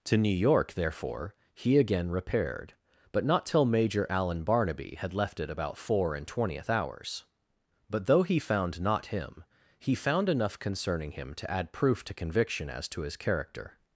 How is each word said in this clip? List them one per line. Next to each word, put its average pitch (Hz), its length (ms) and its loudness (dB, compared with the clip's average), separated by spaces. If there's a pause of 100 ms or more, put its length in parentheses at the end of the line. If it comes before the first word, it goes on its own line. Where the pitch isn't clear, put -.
To 110 120 4
New 107 120 4
York, 101 440 2
therefore, 82 640 -4 (180)
he 131 240 2
again 95 320 2
repaired, 87 640 -2 (380)
but 104 140 0
not 160 200 2
till 151 200 4
Major 113 440 4
Allen 90 340 0
Barnaby 90 520 0
had 90 180 -6
left 101 260 -2
it 76 100 -4
about 78 280 -6
four 92 380 0
and 73 120 -8
twentieth 92 420 -4
hours. - 560 -4 (640)
But 104 160 -2
though 156 180 6
he 170 160 2
found 90 420 0
not 104 260 0
him, - 360 -6 (340)
he 135 180 0
found 180 340 0
enough 113 300 0
concerning 87 520 -2
him 69 220 -10
to - 160 -10
add 92 220 -2
proof 131 340 2
to - 80 -10
conviction 85 560 0
as 64 200 -8
to - 120 -6
his 73 160 -6
character. - 600 -4 (180)